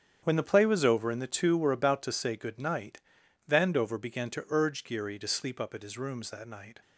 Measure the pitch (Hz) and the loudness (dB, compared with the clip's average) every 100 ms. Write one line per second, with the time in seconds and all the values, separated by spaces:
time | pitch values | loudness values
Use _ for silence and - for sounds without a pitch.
0 | _ _ - 160 - 202 220 202 135 113 | _ _ 0 0 6 6 6 6 6 4
1 | 113 117 127 - 175 170 151 127 139 139 | 2 -4 -4 0 2 4 2 2 2 2
2 | - - 123 113 117 110 147 156 104 - | -4 -4 -4 -4 -8 -6 -4 -4 -8 -18
3 | _ _ _ _ - 147 185 147 110 113 | _ _ _ _ 2 2 4 2 0 -4
4 | 117 127 120 147 - 156 156 143 - 113 | -6 -6 -6 -8 -2 0 0 -2 -6 -4
5 | 104 101 104 - 135 123 110 107 101 117 | -4 -6 -6 -4 -6 -6 -8 -8 -12 -8
6 | 135 123 110 104 113 104 101 117 _ | -8 -8 -10 -12 -14 -16 -18 -20 _